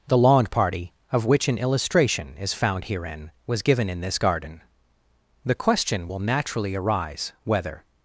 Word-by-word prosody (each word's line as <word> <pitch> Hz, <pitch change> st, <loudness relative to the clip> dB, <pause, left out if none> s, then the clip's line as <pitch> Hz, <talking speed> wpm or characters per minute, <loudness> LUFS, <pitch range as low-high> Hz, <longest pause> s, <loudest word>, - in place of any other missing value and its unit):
The 130 Hz, -3 st, +4 dB
lawn 125 Hz, -1 st, +7 dB
party, 90 Hz, -1 st, -1 dB, 0.2 s
of 120 Hz, -3 st, +1 dB
which 140 Hz, +6 st, +4 dB
an 130 Hz, -4 st, +1 dB
Illustration 125 Hz, -, +1 dB
is 95 Hz, 0 st, -2 dB
found 95 Hz, -6 st, -1 dB
herein, 80 Hz, -6 st, -8 dB, 0.2 s
was 120 Hz, -3 st, -1 dB
given 125 Hz, -4 st, +2 dB
in 90 Hz, -1 st, -6 dB
this 95 Hz, +2 st, -2 dB
garden. 80 Hz, -4 st, -1 dB, 0.8 s
The -, -, 0 dB
question 85 Hz, -, 0 dB
will 95 Hz, +2 st, -8 dB
naturally 110 Hz, -3 st, -2 dB
arise, 95 Hz, -5 st, -3 dB
whether -, -, -3 dB
95 Hz, 155 wpm, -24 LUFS, 90-120 Hz, 0.8 s, lawn